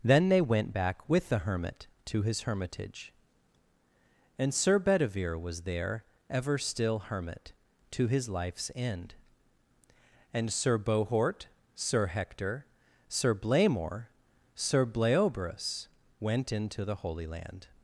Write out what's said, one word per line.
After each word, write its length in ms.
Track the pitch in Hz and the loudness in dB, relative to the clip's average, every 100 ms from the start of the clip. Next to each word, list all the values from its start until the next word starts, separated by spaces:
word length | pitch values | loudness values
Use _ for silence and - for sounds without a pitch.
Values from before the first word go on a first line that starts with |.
Then 260 | 113 143 185 | 6 6 8
they 120 | 185 | 4
went 320 | 143 110 - | 6 2 2
back 260 | 98 90 92 - | 0 -2 -2 0
with 220 | 175 - | 0 2
the 100 | 107 | -2
hermit 480 | 98 90 87 - - _ - | 0 -2 -4 -8 -20 _ -4
to 160 | 110 | -2
his 200 | 104 113 | -2 -2
hermitage. 720 | - 101 90 - 95 - - _ _ _ _ _ _ _ _ _ _ _ _ - | -4 -4 -6 -8 -12 -12 -18 _ _ _ _ _ _ _ _ _ _ _ _ -2
And 160 | 135 | -2
Sir 260 | - 185 202 | 2 4 4
Bedivere 580 | 190 190 127 95 87 82 | 4 4 2 0 -2 -2
was 240 | 87 85 | -4 -6
there 420 | 90 87 90 110 _ _ _ | -4 -2 -2 -4 _ _ _
ever 280 | 127 131 143 | -4 0 -2
still 420 | - - 113 110 | -2 0 0 0
hermit 520 | - 101 85 - - - _ _ _ | -4 -6 -6 -10 -16 -20 _ _ _
to 160 | - 120 | -2 2
his 200 | 135 120 | 2 0
life's 440 | 90 90 - - | -4 -4 -6 -10
end. 400 | 127 123 92 92 - _ _ _ _ _ _ _ _ _ _ _ | -6 -4 -6 -10 -18 _ _ _ _ _ _ _ _ _ _ _
And 200 | 117 113 | -4 -2
Sir 260 | - 135 113 | 0 2 2
Bohort, 680 | 104 110 104 117 131 - - _ _ | 2 0 2 2 0 -2 -16 _ _
Sir 320 | - - 120 98 | -8 0 0 0
Hector, 600 | 101 90 - 98 127 - _ _ _ _ | -2 -6 -6 -6 -6 -10 _ _ _ _
Sir 260 | - 127 | 0 2
Blamor, 720 | 101 110 139 208 113 80 101 117 _ _ _ _ | 2 2 4 4 2 -2 -8 -12 _ _ _ _
Sir 320 | - - 139 123 | -8 2 2 2
Bleoberis 1000 | 113 113 147 202 113 87 - - - - _ _ _ | 2 4 4 2 0 -6 -6 -8 -8 -12 _ _ _
went 320 | 107 120 131 | 0 0 0
into 320 | 107 107 - | -2 -4 -4
the 120 | 98 104 | -4 -4
Holy 300 | 87 82 80 | -4 -4 -6
Land. 420 | 82 85 95 - - | -8 -10 -14 -18 -20